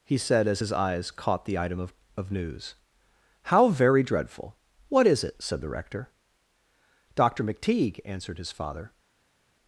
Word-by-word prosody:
he 140 - 0
said 115 -4 +3
as 105 0 0
his 110 -2 -3
eyes 90 -3 -1
caught - - -3
the 100 - -3
item 90 +1 -4
of 90 0 -8 0.2
of 100 -1 -8
news. 90 -5 -7 0.7
"How 220 +8 +7
very 135 - +5
dreadful!" 130 - -5 0.3
"What 260 -4 +6
is 125 - +4
it?" - - -10
said - - -4
the - - -8
rector. - - -9 1.0
"Doctor 120 -1 +3
McTeague," 215 - -1
answered 95 -3 -10
his 90 -3 -8
father. - - -10
105 Hz, 155 wpm, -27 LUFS, 90-135 Hz, 1.0 s, How